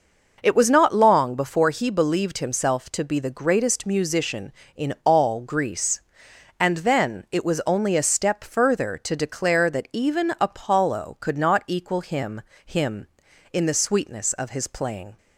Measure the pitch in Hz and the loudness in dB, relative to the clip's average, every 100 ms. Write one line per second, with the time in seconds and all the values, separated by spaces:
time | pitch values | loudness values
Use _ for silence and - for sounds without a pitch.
0 | _ _ _ _ 214 208 233 254 330 214 | _ _ _ _ 2 4 6 6 4 6
1 | 220 175 127 127 139 165 160 147 247 185 | 6 6 2 -2 -2 2 2 2 -2 2
2 | 151 170 196 - 127 135 139 127 - - | 2 0 -2 -4 -4 -2 0 0 -4 -8
3 | 147 147 131 127 143 196 247 - 196 196 | -4 -2 -4 -4 0 2 2 -2 -2 -2
4 | 175 165 - 110 98 - - - 147 - | 0 0 -2 -8 -12 -18 -20 -6 -6 -2
5 | - 160 127 113 123 147 131 85 - - | 2 4 2 -2 -4 -4 -4 -4 -4 -6
6 | _ _ - - - _ 180 170 190 269 | _ _ -20 -20 -20 _ -2 0 2 2
7 | 143 101 - 151 165 160 - 190 214 170 | 0 -4 -6 -4 -2 -2 0 0 2 0
8 | - - 196 208 - - 247 247 107 98 | 0 0 0 -2 -6 0 2 2 -2 -6
9 | - 151 151 - 180 170 170 147 - 220 | -6 -4 -4 -2 0 2 2 -2 -6 -4
10 | 269 311 339 - 214 - - 190 185 104 | -2 0 -2 0 -2 -2 0 2 2 -2
11 | 76 - - 143 160 196 - 180 175 180 | -8 -8 -6 0 0 0 0 -6 -4 -6
12 | - 151 110 110 - - - 175 139 107 | -4 -6 -6 -10 -16 -20 -6 -2 -2 -4
13 | 95 _ _ _ _ 175 165 147 - 202 | -12 _ _ _ _ -2 0 -2 0 -2
14 | - 117 - - 127 135 - - 131 104 | -2 -8 -8 -6 -6 -6 -8 -6 -8 -8
15 | 98 107 _ | -14 -20 _